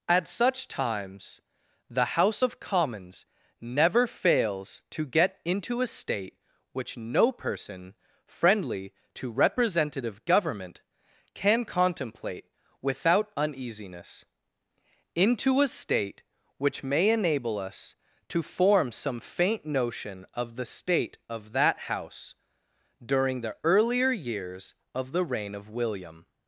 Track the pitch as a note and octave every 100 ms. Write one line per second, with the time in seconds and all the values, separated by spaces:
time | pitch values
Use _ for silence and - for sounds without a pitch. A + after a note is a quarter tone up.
0 | - F3+ - - B3 B3+ - - B2+ G#2+
1 | F#2+ G2 - - _ _ _ _ _ B2
2 | B2 - G3 A3 B3 - - F#3 D3 G#2+
3 | F2+ - - _ _ _ A#2+ B2+ E3 G3+
4 | B3 - F3+ C#3+ A2 G2 G2 - _ -
5 | D3 D#3 F#3+ - E3+ G#3 - A#3+ B3 -
6 | - G#2+ F#2 _ _ _ _ C3 B2 -
7 | A2+ C#3+ A#3+ - B2+ G2 - F#2 F#2 -
8 | _ _ _ - E3+ G#3+ C#3 G2+ G2 _
9 | _ - B2+ A2 E3+ - A#3 E3 D3+ C#3+
10 | A#2 G2 - F#3 F3 G#2 F#2 - _ _
11 | _ _ _ - G3+ A#3 A#3 F3+ F3+ F3
12 | B2 - G#2 F2+ _ _ _ _ C3+ C3
13 | E3+ F#3+ G#3+ - D3+ C3+ B2 G#2+ G2 F2+
14 | - - - _ _ _ _ _ _ _
15 | _ - G3+ B3 C4+ C4 C#4+ - - B2
16 | G2+ - _ _ _ _ C#3 - C3+ C#3+
17 | G3+ A3+ F#3 D3 A#2+ G#2 F#2+ - - -
18 | _ _ _ E3+ - - F#3 G3+ C3 -
19 | C#3+ A#2+ - - F3+ A3+ D#3 C#3+ A#2+ -
20 | G#2+ F#2+ F#2+ - A#2+ A#2 B2 - - E3+
21 | A#2+ - - A#2 G#2+ B2+ D3+ - - G#2
22 | E2 - - - _ _ _ _ _ _
23 | A#2 C3+ C3+ B2+ A2 - D#3+ F#3+ A#3 B3
24 | C4 A#3+ B2 G#2 F2+ F#2 - _ _ B2+
25 | C3 D#3+ E3 A#2+ G#2 G2+ G#2 A2 A#2+ G2+
26 | E2+ E2 F2 _